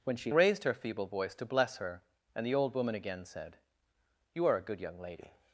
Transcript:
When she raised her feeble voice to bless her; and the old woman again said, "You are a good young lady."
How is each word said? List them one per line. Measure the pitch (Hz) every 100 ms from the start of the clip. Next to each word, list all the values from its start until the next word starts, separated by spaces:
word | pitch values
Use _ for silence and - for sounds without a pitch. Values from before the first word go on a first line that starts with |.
When | -
she | 120 120
raised | 131 190 202
her | 139
feeble | 113 117 104 95
voice | 98 95 -
to | 117
bless | 131 123 -
her; | 92 90 _ _ _ -
and | 117
the |
old | 135 139 127
woman | 123 107
again | 98 90 87
said, | - 78 - _ _ _ _ _ _ _
"You | 165 170
are | 104
a |
good | 92 98
young | 87 87
lady." | 90 85 - _ _